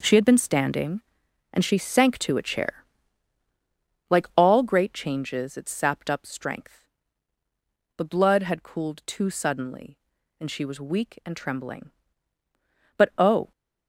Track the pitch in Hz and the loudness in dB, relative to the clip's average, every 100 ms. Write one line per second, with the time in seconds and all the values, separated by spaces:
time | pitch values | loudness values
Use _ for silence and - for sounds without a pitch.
0 | - 214 220 247 - 147 135 139 143 202 | 6 6 6 4 4 0 0 -2 -6 -8
1 | _ _ _ _ _ - - 196 - - | _ _ _ _ _ -4 0 -2 2 2
2 | 262 - - 131 - - - - _ _ | 2 0 -4 -4 -4 -6 -6 -8 _ _
3 | _ _ _ _ _ _ _ _ _ _ | _ _ _ _ _ _ _ _ _ _
4 | _ 180 - - 180 226 240 185 185 - | _ 0 2 4 6 6 4 0 0 -6
5 | 156 135 135 127 127 - - - 147 143 | -6 -6 -6 -8 -8 -10 -12 -4 -4 -2
6 | - 143 - - 143 - - _ _ _ | -4 -6 -6 -10 -10 -10 -14 _ _ _
7 | _ _ _ _ _ _ _ _ _ - | _ _ _ _ _ _ _ _ _ -10
8 | 160 175 190 202 185 165 - - 156 151 | -4 2 4 4 0 -6 -6 -8 -8 -8
9 | - - 196 - 151 131 127 127 - _ | -14 -4 -4 -2 -4 -4 -8 -12 -18 _
10 | _ _ _ _ 156 - 139 139 143 190 | _ _ _ _ -12 -8 -8 -10 -6 -6
11 | 233 - - 165 - 131 127 - - _ | -6 -12 -14 -10 -8 -8 -8 -14 -16 _
12 | _ _ _ _ _ _ _ _ _ - | _ _ _ _ _ _ _ _ _ 0
13 | 104 - 190 226 - _ _ _ | 0 4 2 2 -4 _ _ _